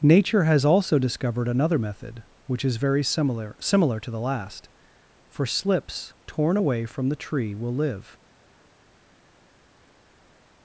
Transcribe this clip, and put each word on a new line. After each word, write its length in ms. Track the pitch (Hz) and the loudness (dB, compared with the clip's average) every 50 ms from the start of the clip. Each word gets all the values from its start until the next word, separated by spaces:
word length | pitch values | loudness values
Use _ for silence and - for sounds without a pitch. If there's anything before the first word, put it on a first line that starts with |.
| - | 8
Nature 420 | 143 160 196 196 - - 208 160 | 8 6 6 6 4 0 2 4
has 200 | 160 160 143 127 | 4 4 4 4
also 320 | 147 165 202 190 - 165 | 4 4 4 2 2 0
discovered 500 | 139 127 123 - - - 123 110 120 120 | 2 2 0 -2 -2 -4 -4 -2 -2 -2
another 300 | 120 120 127 147 165 170 | 0 0 0 2 2 2
method, 460 | 135 110 104 101 - - 113 113 117 - - _ _ _ | 0 0 -4 -6 -10 -12 -14 -14 -14 -16 -18 _ _ _
which 180 | - 127 120 - | -6 -6 -2 -2
is 120 | 135 120 | -2 -2
very 260 | 113 139 139 135 143 139 | 0 0 0 0 0 0
similar 520 | - - - 151 139 120 113 110 107 - - | -2 -2 0 0 0 -2 -4 -6 -10 -12 -10
similar 400 | - - - 196 180 135 113 110 | -2 2 2 4 4 2 0 -2
to 100 | - 123 | -6 -8
the 100 | 113 110 | -6 -4
last, 480 | 117 131 139 117 98 104 - - - - _ _ _ _ _ _ _ _ _ _ _ | -4 -4 -4 -4 -6 -10 -14 -18 -20 -20 _ _ _ _ _ _ _ _ _ _ _
for 180 | _ - - 139 | _ -4 -4 -4
slips 680 | - - - - 196 196 147 - - - - - - - _ _ | -2 -2 -4 0 0 0 0 -2 -6 -14 -14 -14 -14 -20 _ _
torn 320 | - - - 151 160 190 | -10 -2 0 2 2 2
away 300 | 208 202 147 123 117 117 | 2 2 2 0 0 -2
from 240 | 113 - - 127 131 | -4 -4 -2 -2 -2
the 80 | 147 | -2
tree 360 | - - - 156 143 117 107 101 | -4 -6 -4 -2 -2 -2 -2 -4
will 220 | 104 117 120 120 | -6 -4 -4 -2
live. 420 | 135 151 147 107 98 - - - _ _ _ _ _ _ _ _ _ _ _ _ _ _ _ _ _ _ _ _ _ _ _ _ _ _ _ _ _ _ _ _ _ _ _ _ _ _ _ _ _ _ _ _ _ _ _ _ _ | -2 -2 -2 -4 -6 -12 -16 -20 _ _ _ _ _ _ _ _ _ _ _ _ _ _ _ _ _ _ _ _ _ _ _ _ _ _ _ _ _ _ _ _ _ _ _ _ _ _ _ _ _ _ _ _ _ _ _ _ _